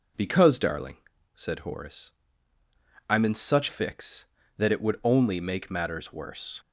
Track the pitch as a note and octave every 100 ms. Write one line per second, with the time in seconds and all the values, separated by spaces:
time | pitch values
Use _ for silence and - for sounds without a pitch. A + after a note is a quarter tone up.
0 | _ - G#2 - E3+ B2+ D#2+ D2 C2+ -
1 | _ _ _ - - D#2+ - D2 D2 -
2 | - _ _ _ _ _ _ _ _ -
3 | - A2 A2 G#2+ - C#3+ C#3 - G2 -
4 | - - - _ _ - G#2+ G#2+ G#2+ G#2
5 | A#2 C3 A#2+ F2+ F2 F#2+ - F2+ E2+ E2
6 | - D#2+ D2+ - - - _